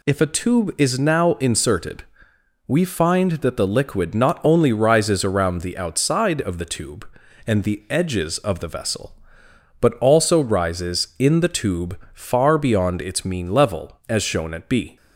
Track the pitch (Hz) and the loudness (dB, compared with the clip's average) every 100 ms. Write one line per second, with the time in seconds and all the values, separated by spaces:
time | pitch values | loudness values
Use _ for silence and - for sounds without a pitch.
0 | - 139 151 - 233 240 196 - 139 127 | -2 0 -2 0 0 0 0 0 0 2
1 | 147 160 175 - 131 107 - 98 - - | 0 2 2 2 0 2 0 0 -2 -14
2 | - _ - _ _ _ - 143 180 - | -18 _ -20 _ _ _ -2 0 0 2
3 | 165 180 185 160 127 - 95 110 139 101 | 2 4 2 0 -2 0 2 2 0 -2
4 | 85 104 131 - 147 170 151 107 110 113 | -2 2 0 2 2 4 4 2 4 4
5 | 104 95 98 95 92 87 87 87 87 - | 2 0 0 0 0 -2 -6 -8 -6 -4
6 | - 165 220 151 - 87 - - 71 76 | -2 0 0 -2 -4 -6 -8 -10 -12 -14
7 | - - - - - 107 101 104 _ 147 | -18 -20 -20 -12 -2 0 0 -4 _ -2
8 | 175 110 78 - 104 87 82 - - - | -2 -2 -4 -4 -4 -4 -6 -8 -8 -8
9 | - - - - - _ _ _ 120 - | -12 -20 -20 -20 -20 _ _ _ 0 2
10 | 127 160 - 170 127 98 85 87 87 90 | 4 4 4 2 2 0 0 -4 -4 -4
11 | - _ 135 165 170 - 104 85 87 95 | -6 _ 2 2 0 -2 -2 -2 -6 -10
12 | - - - 123 139 156 143 104 90 90 | -16 -20 -2 2 4 2 2 2 2 -2
13 | 90 - 98 90 87 113 135 80 - - | -6 -6 -4 -6 -2 2 2 0 -12 -18
14 | - 110 - 87 80 82 - 127 78 _ | -4 -4 -2 -4 -4 -10 -4 -4 -4 _
15 | _ | _